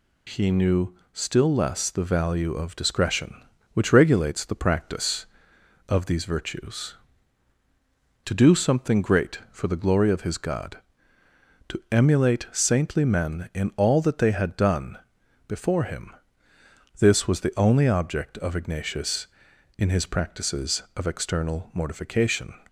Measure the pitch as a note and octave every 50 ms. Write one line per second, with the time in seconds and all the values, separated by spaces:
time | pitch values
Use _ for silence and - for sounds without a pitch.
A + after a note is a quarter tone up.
0 | _ _ _ _ _ - - - G#2 F#2+ F#2 F#2 F#2 F#2 F#2 F2+ F2+ F2+ - _
1 | _ _ _ - - - - B2 C3+ D#3+ D3+ B2 E2+ C2+ - - - - _ G2
2 | F2+ F2 F#2 E2+ E2 E2+ E2+ E2+ E2+ E2 - - E2 E2 - - F2+ - - -
3 | F2+ E2 - - - - - - - _ _ _ _ _ _ - A2+ - - B2
4 | D#3+ D#3 C3+ F#2 D#2 D2 D2 - - - - _ - F2+ E2 D2+ - _ - -
5 | - - - - - _ _ _ _ _ _ _ _ _ _ _ _ - G#2 F#2+
6 | F2+ - F2 E2 - - E2+ D#2 - - - - - - - - - - - _
7 | _ _ _ _ _ _ _ _ _ _ _ _ _ _ _ _ _ _ _ _
8 | _ _ _ _ _ - G2+ F#2+ A#2 D3+ F3+ - - - C3 B2+ - - A2+ G#2
9 | F2+ - G2 E2+ C#2+ - - - - _ _ - - F2 F2+ E2 F#2+ F#2+ F#2 G2
10 | G#2 G#2+ G2 F2+ - F2+ D#2+ - - E2 C#2 A1 G1+ G1+ - - _ _ _ _
11 | _ _ _ _ _ _ _ _ _ _ _ _ _ _ - - _ _ A2 A2+
12 | B2+ D3 D3+ C#3 C3 B2+ A#2+ A#2 - - - - - - A#2 B2+ D3 - - D#3+
13 | D3+ C3 G#2 F2 E2 D#2 D#2 E2+ F2+ - _ F#2+ G2 - - - G2+ A2 C3+ D#3
14 | D#3 D#3+ C#3+ - A#2+ A2 G#2 - G2 E2+ - - G2+ G2+ F2+ D2 C2 A#1+ - -
15 | _ _ _ _ _ _ _ _ _ - G#2+ - - F3+ F#3 F3+ B2+ F#2+ F2+ B1
16 | - - - _ _ _ _ _ _ _ _ _ _ - _ _ _ _ _ -
17 | A2 G2+ G2+ - - - F#2 - - - - - G2+ G#2 A#2+ C#3 C#3+ C3 G#2 F2+
18 | E2+ E2 - D2+ C#2 _ - - - F2+ E2+ F2 E2 - E2 D2+ D2 - - -
19 | - - - - - _ _ _ _ _ _ _ _ _ _ - G#2 F2+ F#2 F2+
20 | - - - F2+ E2+ - _ - - - - C#2+ C2+ C2 - - - _ _ -
21 | F2+ F2 - - - - F#2 E2 D#2+ D#2+ D#2+ E2 F2 - - F#2 D#2+ D2 - -
22 | - - - A2+ A#2 A2+ - - - - - - _ _